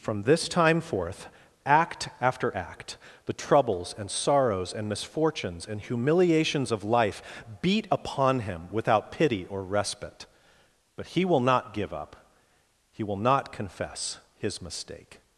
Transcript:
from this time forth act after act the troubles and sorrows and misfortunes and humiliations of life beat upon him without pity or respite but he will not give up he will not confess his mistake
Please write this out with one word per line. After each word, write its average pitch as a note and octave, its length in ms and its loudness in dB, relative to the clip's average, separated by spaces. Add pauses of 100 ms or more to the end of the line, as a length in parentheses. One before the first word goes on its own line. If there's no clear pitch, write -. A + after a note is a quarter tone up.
from G#2 220 -4
this D3 260 4
time E3 320 4
forth F#2+ 460 -6 (360)
act C#3+ 460 2 (100)
after B2+ 380 0
act - 420 -10 (280)
the - 80 -4
troubles A#2+ 680 2
and G2+ 100 -8
sorrows B2 640 2
and G#2+ 140 -6
misfortunes G#2 800 -4
and G#2+ 140 -8
humiliations D#3 920 2
of G2+ 140 -2
life A2 360 2 (400)
beat G#3 300 2
upon C3 480 2
him F2+ 320 -8
without A2 400 2
pity A#2 360 0
or G2 140 -6
respite G2 640 -4 (680)
but - 120 -12
he F#3 180 0
will E3+ 160 4
not B2 320 2
give F#2 200 -4
up D#2 220 -10 (760)
he A#2 100 -8
will G2+ 140 -4
not B2+ 340 2
confess - 680 -10 (180)
his - 240 -6
mistake - 580 -14 (180)